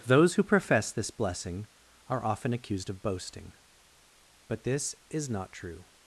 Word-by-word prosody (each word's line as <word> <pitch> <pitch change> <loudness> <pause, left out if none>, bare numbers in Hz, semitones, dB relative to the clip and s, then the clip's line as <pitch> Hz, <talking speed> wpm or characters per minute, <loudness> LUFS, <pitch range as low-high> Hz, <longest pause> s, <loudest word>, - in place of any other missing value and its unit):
Those 150 +8 +8
who 205 - +5
profess 195 - +4
this 110 -3 -3
blessing 95 -1 -4 0.4
are - - -2
often 120 - 0
accused 105 -6 -5
of 100 -2 -8
boasting. 95 -5 -6 1.0
But 110 0 -5
this 140 +4 0 0.2
is 155 -2 -3
not 95 -5 -5
true. 85 -5 -13
110 Hz, 150 wpm, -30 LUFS, 95-140 Hz, 1.0 s, Those